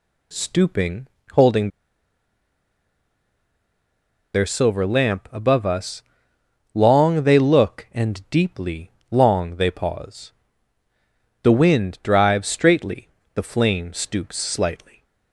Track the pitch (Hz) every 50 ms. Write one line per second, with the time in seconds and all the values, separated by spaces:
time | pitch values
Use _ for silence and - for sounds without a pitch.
0 | _ _ _ _ _ _ - - - - - 170 185 175 _ 98 90 87 87 110
1 | 131 _ _ _ _ _ - - 131 127 110 110 104 104 _ _ _ _ _ _
2 | _ _ _ _ _ _ _ _ _ _ _ _ _ _ _ _ _ _ _ _
3 | _ _ _ _ _ _ _ _ _ _ _ _ _ _ _ _ _ _ _ _
4 | _ _ _ _ _ _ - 98 98 - - - 135 113 101 98 95 95 113 131
5 | 135 113 98 92 _ - - 113 107 127 135 127 104 98 90 92 - - - -
6 | _ _ _ _ _ _ _ _ _ _ _ _ _ _ _ 107 107 117 131 143
7 | 151 165 165 160 135 139 139 139 131 139 160 143 110 - _ - - _ - 117
8 | 113 110 104 95 - _ - 160 180 175 _ - 92 90 82 80 80 _ _ _
9 | _ _ 113 127 131 117 101 90 87 85 85 85 92 90 - - 92 85 85 -
10 | - - - - - - _ _ _ _ _ _ _ _ _ _ _ _ _ _
11 | _ _ _ _ _ _ _ _ - 123 117 120 156 175 165 120 98 92 90 _
12 | - - 101 98 101 101 101 104 98 - - - - 165 175 156 - 98 - -
13 | - _ _ _ _ _ _ 104 98 - - 117 117 110 98 90 85 85 80 -
14 | - _ - 98 85 _ - - - - - - 98 87 - - _ - _ _
15 | _ _ _ _ _ _